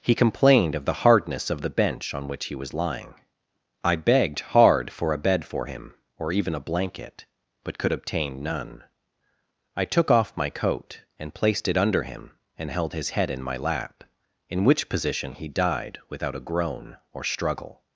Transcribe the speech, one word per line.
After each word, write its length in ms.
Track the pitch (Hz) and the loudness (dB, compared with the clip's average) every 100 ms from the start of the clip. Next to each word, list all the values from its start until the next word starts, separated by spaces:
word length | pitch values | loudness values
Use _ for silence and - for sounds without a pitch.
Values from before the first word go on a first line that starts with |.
He 120 | - | 2
complained 580 | 113 117 - 135 131 85 | 4 4 4 6 6 4
of 120 | 73 | 0
the 160 | 71 80 | -2 2
hardness 500 | 120 113 85 67 - | 6 6 4 -6 -4
of 100 | 80 | -4
the 80 | 78 | -2
bench 440 | - 101 62 - | 0 0 -2 -8
on 120 | 73 69 | -8 -6
which 200 | 69 - | -8 -8
he 80 | |
was 180 | 69 67 | -8 -6
lying. 400 | 76 85 60 53 - _ _ _ _ _ _ | -4 -4 -4 -10 -20 _ _ _ _ _ _
I 120 | 87 | 0
begged 440 | 85 95 131 85 73 | 2 4 4 2 -4
hard 500 | - 117 110 71 62 | 2 8 8 6 -2
for 220 | - 82 | -4 -2
a 40 | 73 | 0
bed 280 | 95 92 | 2 0
for 220 | - 71 62 | -2 -6 -6
him, 260 | 60 57 _ _ _ | -8 -14 _ _ _
or 140 | 80 | -2
even 240 | 95 87 | 0 0
a 40 | 78 | -4
blanket, 680 | 73 85 95 - 58 - - _ _ _ | -2 -2 -2 -6 -14 -16 -20 _ _ _
but 140 | - - | -10 -4
could 140 | 80 | -2
obtain 520 | 78 - 87 73 65 | -2 -2 -4 -4 -4
none. 400 | 76 82 57 57 - _ _ _ _ _ _ _ _ | -6 -6 -8 -14 -20 _ _ _ _ _ _ _ _
I 100 | - | -6
took 240 | 95 170 160 | 0 0 4
off 280 | 120 110 - | 4 2 -4
my 120 | 73 | -4
coat 540 | - 104 65 - - _ _ | -2 -2 -2 -8 -20 _ _
and 160 | 76 | -12
placed 320 | - 107 101 - | 0 0 0 2
it 100 | 90 | 4
under 260 | 104 92 | 4 2
him 280 | 65 57 57 _ _ - | -2 -12 -14 _ _ -10
and 140 | 80 | -6
held 220 | 80 80 | -2 -4
his 180 | 82 76 | -4 -4
head 180 | - 82 | -2 -2
in 140 | 65 | -2
my 140 | 65 65 | -4 -4
lap, 460 | 73 131 - _ - _ _ _ _ | -2 -4 -6 _ -20 _ _ _ _
in 160 | 90 | 2
which 240 | 104 151 - | 4 2 0
position 440 | 90 76 69 67 | -2 -2 -4 -8
he 140 | 65 76 | -10 -6
died 520 | 71 90 67 55 - _ | 0 0 0 -6 -14 _
without 260 | 71 76 | -6 -6
a 60 | 65 | -6
groan 560 | 65 85 82 60 57 - _ | -4 -2 -2 -6 -12 -18 _
or 100 | 71 | -10
struggle." 600 | - - 85 - - - _ | -8 -4 -4 -4 -10 -18 _